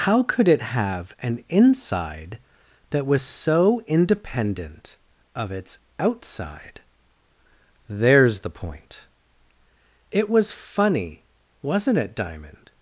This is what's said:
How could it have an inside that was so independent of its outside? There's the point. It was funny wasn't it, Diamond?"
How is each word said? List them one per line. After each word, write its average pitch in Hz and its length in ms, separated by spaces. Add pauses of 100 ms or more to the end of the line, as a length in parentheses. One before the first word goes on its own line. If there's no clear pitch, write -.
How 226 180
could 233 240
it 147 140
have 98 600
an 117 260
inside 92 920 (500)
that 143 160
was 135 160
so 180 640
independent 110 1080 (400)
of 110 160
its 95 280 (180)
outside? 143 840 (1080)
There's 117 520
the 87 80
point. - 580 (1040)
It 208 180
was 220 220
funny 123 720 (400)
wasn't 202 340
it, 104 160
Diamond?" 78 560 (120)